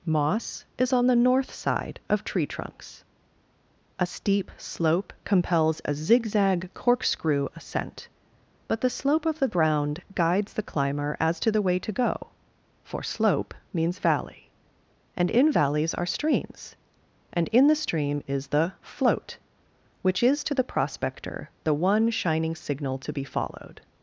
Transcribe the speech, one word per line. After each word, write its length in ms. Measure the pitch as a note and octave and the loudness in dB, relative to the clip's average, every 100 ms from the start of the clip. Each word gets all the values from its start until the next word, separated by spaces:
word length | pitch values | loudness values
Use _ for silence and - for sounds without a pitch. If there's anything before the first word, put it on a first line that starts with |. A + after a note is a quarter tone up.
Moss 600 | - D#3 D3 G#3 - - - - | 0 0 0 -2 -4 -14 -18 -4
is 120 | B3 | 0
on 140 | B3 | 2
the 100 | B3 | 4
north 380 | A#3+ B3 C4 C4 | 4 4 2 0
side 460 | - C#3+ B2+ - - _ | -4 -2 -2 -4 -10 _
of 140 | G#3 | -2
tree 240 | - F#3+ D3 | 0 -2 -2
trunks. 580 | - - - - - _ _ _ _ _ _ _ _ _ - | -4 -10 -12 -18 -20 _ _ _ _ _ _ _ _ _ -4
A 80 | |
steep 480 | F3+ - - G3 F#3+ - | -4 -2 0 0 -2 -14
slope 560 | - - E3 E3+ - - | -16 -2 2 2 -2 -16
compels 560 | - F#3+ - E3+ D#3+ D#3 | 0 2 4 2 2 0
a 80 | - | -4
zigzag, 760 | D3 D#3+ A#3+ A3+ G#3 G3 F3+ F3+ | -4 4 4 4 0 2 0 -4
corkscrew 760 | - - B3 - - D#3+ C#3+ C#3 - | -2 0 2 0 -2 0 0 0 -6
ascent, 520 | - - - - - _ _ _ _ _ - | -6 -6 -6 -12 -20 _ _ _ _ _ -6
but 120 | A3+ | -2
the 100 | B3+ | -2
slope 360 | - C#4 D#4 D#4+ | -2 0 0 0
of 140 | D#4 | 0
the 80 | C4 | 0
ground 540 | F3+ D#3 D3+ D3 D3+ - | 2 2 2 0 -4 -6
guides 380 | - E3 F#3 G#3 | -2 2 2 0
the 100 | - | -6
climber 540 | - D#3 C#3 C#3+ D3 - | -4 -2 -2 -2 -4 0
as 220 | E3 E3+ | -2 0
to 100 | A3+ | 0
the 120 | G#3 | 2
way 180 | F#3+ F3+ | 0 0
to 100 | G3+ | -2
go; 380 | G3 A#3 - - _ _ _ _ _ | -2 -2 -2 -8 _ _ _ _ _
for 220 | - - | -10 -8
slope 520 | - - G#3+ D3+ - - _ | -8 0 2 2 -2 -12 _
means 260 | E3+ E3 F3 | -2 -2 0
valley; 540 | E3+ C#3+ B2 - _ _ _ _ _ _ _ - | 0 0 -2 -14 _ _ _ _ _ _ _ -2
and 140 | F3 | 2
in 200 | A#3 D4+ | 4 4
valleys 440 | G#3 C#3+ D3+ D#3+ | 4 2 2 -2
are 120 | - F3 | -2 -4
streams; 680 | - D#4 A3+ - - - - _ _ _ _ _ | -2 0 0 -2 -14 -20 -20 _ _ _ _ _
and 160 | F3 E3+ | -4 2
in 180 | B3 C#4+ | 4 4
the 80 | |
stream 480 | D4+ - D#3+ C#3+ D3 | 4 0 -2 0 -2
is 240 | - C#3 C3+ | -2 -4 0
the 260 | D3 E3+ - | 0 0 -4
'float,' 580 | - - C4 D#3 - - _ _ _ _ _ _ | -20 0 2 0 -4 -20 _ _ _ _ _ _
which 200 | F#3 F#3 | -2 2
is 220 | A#3+ C#4+ | 2 2
to 100 | - | -2
the 80 | C4+ | -2
prospector 880 | B3+ - C#3 - C3+ - - - - _ | -2 -2 -2 -2 -6 -6 -8 -8 -10 _
the 100 | - | -2
one 340 | D3 F3+ G#3+ A3+ | 2 2 2 2
shining 460 | A3 F3 D#3+ E3 | 0 0 0 0
signal 440 | E3 - C#3+ C#3 C3+ | -4 -4 -4 -2 -4
to 140 | - | -4
be 120 | C#3 | -6
followed. 560 | C3+ - - - - - _ _ | -4 -4 -4 -8 -14 -18 _ _